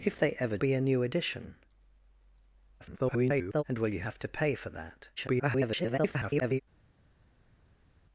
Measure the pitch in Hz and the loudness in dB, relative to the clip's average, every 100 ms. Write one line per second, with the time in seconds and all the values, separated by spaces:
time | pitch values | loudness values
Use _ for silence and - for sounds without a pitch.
0 | 202 - 151 - 123 101 135 131 135 131 | -2 2 2 2 -2 2 2 4 4 2
1 | 123 175 - - - - - _ - _ | 2 0 -2 -8 -12 -16 -20 _ -20 _
2 | _ _ _ - - - - - - - | _ _ _ -20 -20 -20 -20 -20 -20 0
3 | 127 120 127 139 90 151 147 120 113 95 | 0 4 2 2 0 -2 -2 0 0 0
4 | 95 - 113 - 151 120 - 82 82 - | -4 -6 -8 -2 0 -2 -6 -10 -12 -16
5 | - - - 127 139 127 120 110 180 - | -18 -10 0 2 2 2 0 0 -2 0
6 | 156 135 110 143 123 131 _ _ _ _ | 0 0 0 0 0 -2 _ _ _ _
7 | _ _ - _ _ _ _ _ - - | _ _ -20 _ _ _ _ _ -20 -20
8 | - | -20